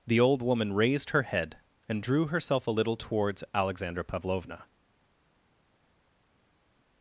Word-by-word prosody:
The 115 0 +4
old 125 +2 +6
woman 115 -4 +1
raised 125 +7 +2
her 150 - +5
head 80 - -3 0.3
and 110 -2 -3
drew 140 +9 +2
herself 145 -5 0
a 115 - 0
little 115 +1 +1
towards 105 -3 -2
Alexandra 95 -3 -2
Pavlovna. 95 -1 -5
115 Hz, 120 wpm, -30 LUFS, 100-125 Hz, 0.3 s, old